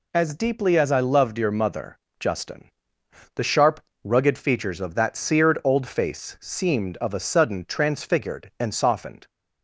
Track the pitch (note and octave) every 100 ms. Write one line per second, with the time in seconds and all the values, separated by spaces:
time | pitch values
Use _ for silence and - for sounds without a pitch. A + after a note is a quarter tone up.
0 | _ E3+ D#3+ D3+ A#3 A#3 G3 E3+ C#3 C3+
1 | B2+ C#3 B2 A2 G#2+ G#2+ A2 D#2+ G#1 -
2 | _ _ - D#2+ - - - _ _ _
3 | _ - - - A#2+ D#3 D3+ D#3 _ _
4 | G2+ A#2+ C#3 B2+ C#3+ B2 G2+ F2 F#2 F#2
5 | A2 - - D#3 D#3+ D#3 C3+ C#3 C3 -
6 | F2 - - - - - F3+ C3 F#2+ F2
7 | A2+ F#2+ - E3+ C#3+ G2 F2+ - D3+ D3
8 | - D#3+ G2+ C#2 - _ A#2 - C3 G#2+
9 | C2+ G1+ - _ _ _